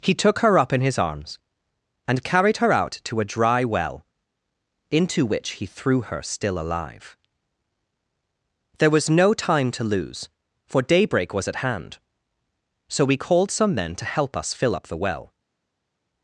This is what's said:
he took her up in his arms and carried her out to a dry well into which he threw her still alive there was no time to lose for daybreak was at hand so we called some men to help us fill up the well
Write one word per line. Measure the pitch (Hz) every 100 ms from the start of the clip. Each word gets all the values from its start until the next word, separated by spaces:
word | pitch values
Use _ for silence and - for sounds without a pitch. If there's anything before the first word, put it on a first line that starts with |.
he | -
took | 185 208 208
her | 226 180
up | 131
in | 131
his | 135 123
arms | 85 76 76 - _ _ _ _ _ _ -
and | 127
carried | - 180 202 214
her | 233
out | 123 87 -
to | - 113
a |
dry | 104 110 113 123
well | 127 101 80 65 _ _ _ _ _ _ _ _ _
into | 151 180 -
which | 120 101 - -
he | 101
threw | - 135 131
her | 107 78
still | - - 104 90
alive | 80 85 73 53 - _ _ _ _ _ _ _ _ _ _ _ _ _ _ _ _ _
there | 156
was | 151 151
no | 160 196
time | 220 - 156 127
to | -
lose | 113 101 65 - - _ _ _
for | _ 139
daybreak | 127 175 202 113 90
was | 98 95
at | -
hand | 131 101 55 - _ _ _ _ _ _ _ _ _
so | -
we | 135
called | 135 - 175 196
some | - 214
men | 123 85
to | 90
help | - - 143
us | - -
fill | - 127
up | 90 -
the | 82
well | 95 73 - _ _ _ _ _ _ _ _ _